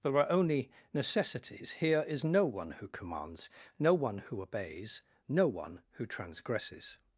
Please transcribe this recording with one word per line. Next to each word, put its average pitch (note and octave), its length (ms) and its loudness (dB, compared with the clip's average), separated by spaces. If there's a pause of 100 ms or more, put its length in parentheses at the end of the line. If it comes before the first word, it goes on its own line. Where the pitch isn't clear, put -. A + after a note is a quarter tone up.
There C#3 140 4
are C#3+ 140 6
only D#3+ 400 4 (220)
necessities: - 800 -2
here D#3 280 4
is D3+ 220 -2
no E3+ 200 6
one F#2+ 280 -2
who - 160 -10
commands, D#2+ 640 -8 (280)
no D#3+ 160 4
one C3 240 0
who G2+ 240 -6
obeys, F#2+ 640 -8 (260)
no D#3+ 220 4
one F2 320 -8 (120)
who A2+ 140 -6
transgresses. - 920 -6 (180)